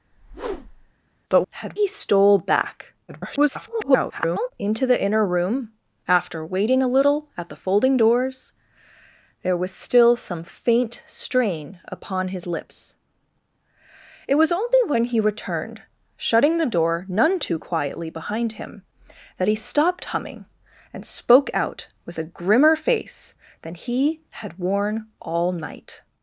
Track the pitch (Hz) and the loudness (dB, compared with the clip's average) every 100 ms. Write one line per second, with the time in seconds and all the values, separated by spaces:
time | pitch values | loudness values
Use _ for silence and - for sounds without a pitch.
0 | _ _ - - 508 381 - - _ _ | _ _ -20 -10 -8 -8 -12 -20 _ _
1 | _ _ _ 185 - - 196 170 415 - | _ _ _ 0 0 -8 -10 -2 0 0
2 | - 196 202 202 196 156 - - - _ | 2 4 6 4 2 -2 -2 -10 -20 _
3 | - 147 - - 285 - - 466 330 254 | -20 -12 -8 0 0 0 -6 -6 2 2
4 | - - 165 180 508 - 202 220 247 247 | 2 -2 -2 -2 -4 -4 -4 -2 0 2
5 | 202 214 202 175 180 262 226 _ _ _ | 2 0 0 0 0 -2 -6 _ _ _
6 | - 180 - 170 160 185 214 262 254 262 | 0 0 0 -8 -4 -2 2 2 2 4
7 | 285 294 - - 170 151 - 202 254 262 | 2 2 -4 -10 -10 -8 0 2 4 4
8 | 226 240 262 262 - _ _ _ _ - | 4 2 0 -6 -14 _ _ _ _ -20
9 | _ _ _ _ 185 175 180 - - 247 | _ _ _ _ -2 0 -2 -4 2 6
10 | 240 240 - 165 170 - - 233 233 - | 6 4 -2 -8 -8 -4 0 2 0 -6
11 | - - - 254 226 160 147 175 - - | -10 -10 -2 0 0 -2 -8 -14 -14 -14
12 | - 190 185 185 175 170 - - - _ | -6 -4 -2 -4 -4 -6 -6 -10 -10 _
13 | _ _ _ _ _ _ _ _ _ - | _ _ _ _ _ _ _ _ _ -20
14 | - - - 285 311 349 480 523 392 240 | -20 -18 0 4 4 2 2 2 4 2
15 | 240 233 208 208 - 170 - - - _ | 2 2 0 -2 -6 -4 -6 -12 -18 _
16 | _ _ - 226 294 330 285 175 165 165 | _ _ 2 4 4 2 0 2 2 0
17 | 185 190 302 381 - 165 - 165 143 - | -2 2 2 2 -2 -4 -2 -2 -2 -6
18 | 165 160 165 220 233 - 156 185 _ _ | -8 -8 -6 -4 -4 -4 -12 -14 _ _
19 | - - - _ 190 214 - - 330 359 | -20 -20 -20 _ 0 0 0 2 2 0
20 | - 160 - - - _ _ _ _ - | -6 -6 -6 -12 -16 _ _ _ _ -10
21 | 214 - - 254 277 196 165 - - _ | -8 -8 6 6 6 -4 -4 -6 -18 _
22 | - 170 165 - 180 226 302 311 - 160 | -10 -8 -8 -6 2 4 4 2 0 -2
23 | - - - _ _ _ 160 170 - 247 | -2 -10 -10 _ _ _ -12 -10 -4 0
24 | 285 311 _ - 185 170 180 196 208 220 | 0 -2 _ -12 -12 -4 -2 0 -2 -4
25 | 220 _ - 170 175 175 156 - - - | -8 _ -4 0 0 -2 -8 -10 -14 -16
26 | _ _ | _ _